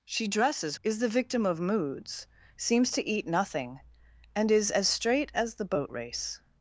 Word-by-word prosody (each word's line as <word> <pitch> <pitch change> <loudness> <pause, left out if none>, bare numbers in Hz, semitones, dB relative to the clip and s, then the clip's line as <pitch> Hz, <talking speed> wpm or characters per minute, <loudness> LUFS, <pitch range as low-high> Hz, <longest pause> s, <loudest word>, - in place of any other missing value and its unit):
She 225 - -2
dresses 210 - +1
is 220 0 -1
the 245 - +2
victim 245 -1 0
of 175 -3 +1
moods, 175 -6 -3 0.3
seems 245 +2 +3
to - - -1
eat 210 -2 -1
nothing, 160 -7 -2 0.6
and 215 +1 +2
is 215 -1 +5
as 195 -2 +4
straight 260 +5 +2
as 225 0 0
the 215 - -6
Boat 145 -6 -2
Race. 120 0 -6
215 Hz, 175 wpm, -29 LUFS, 170-235 Hz, 0.6 s, is